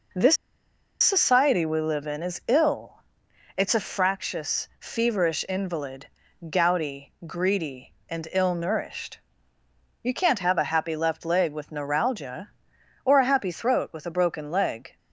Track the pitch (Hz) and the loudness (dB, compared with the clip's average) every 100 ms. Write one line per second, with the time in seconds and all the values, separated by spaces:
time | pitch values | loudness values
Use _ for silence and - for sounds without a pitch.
0 | _ 180 240 330 _ _ _ _ _ _ | _ 4 4 4 _ _ _ _ _ _
1 | - 381 - 254 294 196 160 156 156 151 | 0 0 4 4 4 2 2 0 0 -2
2 | 147 147 175 170 - 277 269 117 113 - | -2 -4 -6 -6 2 4 4 0 -8 -20
3 | _ _ _ _ - - 196 220 - - | _ _ _ _ -12 -4 0 -2 -2 0
4 | 185 196 - 170 147 - - _ - - | 0 0 -6 -6 -4 -6 -8 _ -8 -2
5 | 233 208 170 156 - 190 190 165 139 131 | 0 2 0 0 -6 -4 -4 -4 -6 -10
6 | - _ _ _ 165 175 170 180 147 139 | -16 _ _ _ -4 2 2 2 -2 -6
7 | - _ 165 175 185 202 156 131 131 _ | -16 _ -10 -2 0 2 -2 -8 -18 _
8 | _ 165 - 185 185 175 170 208 98 - | _ -8 -2 0 2 0 -2 -2 -4 -10
9 | - - _ _ _ _ _ _ _ _ | -12 -16 _ _ _ _ _ _ _ _
10 | 240 254 359 233 175 180 147 160 165 156 | -6 0 0 2 2 2 2 0 0 0
11 | 160 156 165 175 170 147 143 151 143 147 | 0 0 0 2 2 -2 -8 -8 -2 0
12 | 220 240 131 131 208 _ _ _ _ _ | 0 -2 -8 -10 -12 _ _ _ _ _
13 | - 277 254 269 185 - 233 220 135 156 | 4 4 6 2 0 -2 0 0 0 -8
14 | 170 170 175 156 151 180 170 113 - _ | -4 0 0 0 -2 0 0 -2 -12 _
15 | _ | _